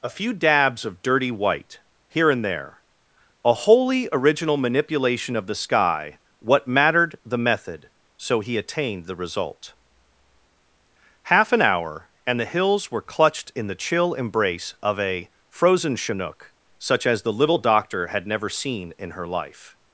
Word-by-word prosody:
A - - -5
few 225 +6 -4
dabs 145 - +4
of 95 -5 -10
dirty 130 0 +1
white, 105 -4 -3 0.3
here 160 -1 +3
and 125 -5 -2
there, 95 -4 -6 0.6
a 120 - +6
wholly 250 - +4
original 150 +2 +2
manipulation 130 -2 -1
of 110 -4 -3
the - - -6
sky - - 0 0.2
what - - +2
mattered 160 +5 +4
the 125 +2 -4
method, 120 0 -2 0.3
so - - -1
he 115 +1 -5
attained 105 - -5
the 95 - -8
result? 90 -2 -7 1.5
Half - - +5
an - - +5
hour, - - 0 0.2
and 125 -1 0
the 115 - -1
hills 195 +3 0
were - - -5
clutched 155 -1 +1
in 115 -5 -6
the 95 - -7
chill 170 - 0
embrace 110 -8 -2
of 105 0 -1
a 95 -3 -4 0.2
"frozen 170 -8 +2
chinook" 95 -6 -7 0.2
such - - -1
as 115 -5 +1
the 115 -2 -1
Little 150 +9 +3
Doctor 110 - +1
had 100 0 -4
never 105 0 -3
seen 100 - -6
in 95 -3 -11
her 85 -1 -10
life. 90 - -9
125 Hz, 155 wpm, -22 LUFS, 105-155 Hz, 1.5 s, a